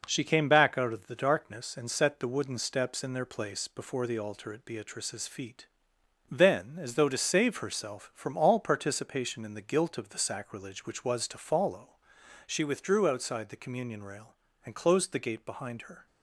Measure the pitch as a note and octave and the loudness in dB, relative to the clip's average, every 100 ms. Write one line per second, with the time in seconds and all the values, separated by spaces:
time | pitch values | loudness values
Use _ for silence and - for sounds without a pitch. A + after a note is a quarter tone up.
0 | - - C3+ D#3+ D3 D3+ C#3+ - B2 A2 | -2 -2 4 2 8 8 8 4 -2 -2
1 | - A#2+ C3+ D#3 _ G#2+ - - A#2+ - | -8 -2 2 2 _ -12 -10 -8 -6 2
2 | D3 C#3+ B2 C3+ C3+ A#2+ - C3+ B2+ - | 2 2 -2 -2 -2 -4 -2 -2 -2 -4
3 | C3 B2+ B2+ - G#2 G2 - - - C3 | -6 -6 -6 -6 -6 -6 -8 -10 -6 -4
4 | B2 A2+ G#2 G2+ A2 G#2+ - A2 G#2 - | -2 -2 -4 -8 -12 -12 -10 -10 -10 -10
5 | - A2+ - - A#2+ - - _ _ _ | -10 -8 -10 -8 -12 -12 -20 _ _ _
6 | _ _ _ C3 F#3 A#2 G2 E3 C3+ B2 | _ _ _ 6 6 6 -4 -10 -4 2
7 | D3 C3 - F3+ A#3+ - G#2 - G#2 G#2 | 2 2 2 4 2 0 -6 -6 -8 -12
8 | - - C#3+ E3 D#3+ A3 - D3 D3+ - | -16 -8 -6 4 6 6 2 0 2 -2
9 | C#3+ C3+ A#2+ - A2 G#2+ G#2 C#3+ E3+ - | -4 -4 -4 -6 -10 -10 0 0 2 -4
10 | G#2 - - G#2 - G#2 G2 G2 - - | -8 -4 -4 -4 -8 -12 -10 -12 -12 -6
11 | B2+ A#2+ - - - D#3 F#3+ F#2+ - _ | -2 -2 -2 -8 0 2 2 -2 -16 _
12 | _ - - - - - D3+ C3+ - G#3 | _ -20 -20 -20 -8 -2 -2 -2 2 4
13 | F3+ B2+ - A#2+ G#2+ - - B2 B2 G#2+ | 4 2 -2 -6 -6 -12 -8 -6 -6 -8
14 | G2+ G2+ A2+ _ _ _ - G#2+ E3+ F#3 | -12 -14 -18 _ _ _ -14 0 4 4
15 | F3 C3 A#2+ A2+ - - B2+ A2+ - F3 | 2 -4 -4 -6 -8 -10 -10 -10 -14 -20
16 | - _ | -20 _